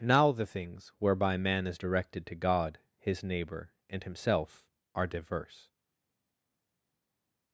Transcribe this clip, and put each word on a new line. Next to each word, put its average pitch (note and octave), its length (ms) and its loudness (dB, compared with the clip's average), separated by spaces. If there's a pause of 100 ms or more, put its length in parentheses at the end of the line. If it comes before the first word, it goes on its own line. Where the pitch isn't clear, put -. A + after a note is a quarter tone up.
Now C#3 280 6
the A2 160 -4
things F2 500 -10
whereby F#2+ 400 4
man F#2+ 300 0
is F2+ 100 -6
directed F#2 520 -2
to F2 100 -12
God, E2+ 420 0 (200)
his G2 260 -4
neighbor, E2+ 480 -6 (180)
and F#2+ 140 -8
himself F2+ 640 -4 (240)
are F#2 140 -2
diverse. - 600 -8 (1800)